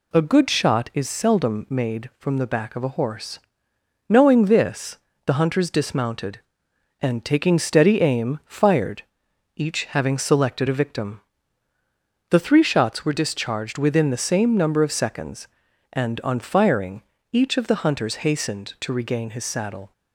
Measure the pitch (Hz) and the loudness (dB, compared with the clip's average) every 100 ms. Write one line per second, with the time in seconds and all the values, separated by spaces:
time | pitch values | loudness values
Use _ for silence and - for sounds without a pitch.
0 | _ 165 156 277 277 - 160 113 - 147 | _ 0 4 2 4 0 2 0 -2 -6
1 | 135 - 220 214 131 107 - 131 117 110 | -6 -2 2 2 0 -4 -4 -4 -4 -6
2 | 123 _ 143 139 123 120 110 123 131 131 | -10 _ -4 -4 -2 -4 -6 -8 -6 -4
3 | 127 104 - - _ _ _ _ _ _ | -6 -6 -14 -16 _ _ _ _ _ _
4 | _ 220 285 247 196 214 104 - - - | _ 6 6 6 6 4 2 -4 -14 -16
5 | _ _ - 139 160 185 175 156 143 143 | _ _ -2 0 0 0 -2 -2 -2 -4
6 | 120 113 98 101 _ _ _ _ _ _ | -4 -6 -10 -10 _ _ _ _ _ _
7 | 139 117 - 147 180 170 - 156 170 220 | -4 -4 -2 0 2 2 4 6 6 4
8 | 160 120 117 151 _ - 208 160 98 104 | 2 0 -2 -6 _ 2 4 4 -2 -10
9 | _ _ _ _ _ - 156 - - 143 | _ _ _ _ _ -8 -6 -6 -4 -2
10 | 135 135 - 143 131 - 131 135 139 - | 0 -2 2 2 2 -2 -4 -2 -4 -4
11 | 104 110 _ _ _ _ _ _ _ _ | -8 -10 _ _ _ _ _ _ _ _
12 | _ _ _ 175 - 302 311 - 113 - | _ _ _ 0 6 4 6 2 0 -2
13 | 156 147 156 - - 107 110 - 147 156 | -4 -2 -4 -4 -6 -6 -6 -2 0 2
14 | 147 123 - 180 240 220 156 151 151 - | 0 -2 0 2 2 2 2 0 0 0
15 | 113 - 73 - - _ _ _ _ - | -4 -4 -12 -14 -18 _ _ _ _ -4
16 | 120 113 - 127 - 180 208 117 92 101 | -4 -4 -4 -4 0 2 2 2 -4 -12
17 | _ _ _ 240 262 - 226 214 160 143 | _ _ _ -2 0 -2 0 0 0 -2
18 | 110 - 151 151 - 101 101 - - 123 | -6 -4 -2 -2 -4 -8 -12 -12 -6 -6
19 | 117 120 113 117 - 123 104 98 98 _ | -4 -6 -6 -10 -8 -6 -8 -10 -18 _
20 | _ | _